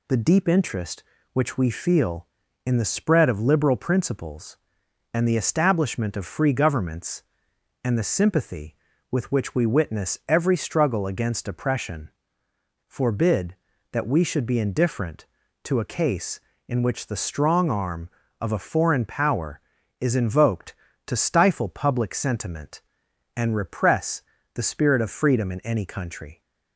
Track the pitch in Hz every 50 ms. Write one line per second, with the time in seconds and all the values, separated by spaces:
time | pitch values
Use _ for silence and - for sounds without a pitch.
0 | _ - 135 120 107 156 185 196 - 165 170 190 180 - - 95 87 - - -
1 | _ _ _ _ _ _ _ 131 123 - - - 131 123 113 - - 175 180 165
2 | 117 90 85 85 - _ _ _ _ _ _ _ _ 127 127 120 110 - - -
3 | _ - 160 165 160 131 110 98 110 127 151 151 147 143 127 113 - - 180 190
4 | - - 95 - 87 78 73 76 - - - _ _ _ _ _ _ _ _ _
5 | _ _ - 117 120 117 113 113 104 - - 156 165 185 190 165 151 123 - -
6 | 113 104 - 104 92 - - - 156 151 127 120 143 156 143 123 92 82 80 85
7 | - - - - _ _ _ _ _ _ _ _ _ _ _ _ - 127 120 117
8 | 104 - - - 202 214 - 143 - - 92 78 76 78 _ _ _ _ _ _
9 | _ _ - 127 120 - 139 135 123 - _ 131 120 110 113 147 156 - 113 107
10 | 95 - - - _ - 151 175 165 180 185 165 - - - 160 151 139 117 104
11 | 98 95 95 90 117 117 113 - - 104 90 - - 139 131 127 - - 87 78
12 | 80 - _ _ _ _ _ _ _ _ _ _ _ _ _ _ _ _ - -
13 | 135 120 107 101 160 180 156 101 90 85 92 _ _ _ _ _ _ _ - 120
14 | - 104 131 165 180 - - 156 120 110 123 117 107 104 92 147 170 165 - -
15 | 95 85 76 - - _ _ _ _ _ _ _ _ - 143 117 107 - - -
16 | 170 139 101 87 - - - - _ _ _ _ _ - 117 123 120 123 120 -
17 | - _ 104 - - - - - 143 156 170 180 180 156 113 104 95 90 85 82
18 | 82 - _ _ _ _ _ _ 117 110 110 98 - - - 160 165 165 156 131
19 | 113 - - - 143 151 131 92 80 76 71 - _ _ _ _ _ _ _ _
20 | 127 123 117 131 120 110 107 147 151 95 92 - - - - _ _ _ _ _
21 | _ - 120 - - - - 170 180 202 - - 120 90 _ - - 143 131 127
22 | 113 - - - - 139 123 110 - 95 85 78 76 - - - _ _ _ _
23 | _ _ _ _ _ _ _ 120 117 117 110 107 98 - - - - 180 135 95
24 | - - - - _ _ _ _ _ _ _ - 113 - - - 151 147 139 120
25 | 113 101 - - - 147 135 110 104 92 92 92 - 113 117 110 98 - - 101
26 | 90 85 - - - 76 78 _ _ _ _ _ _ _ _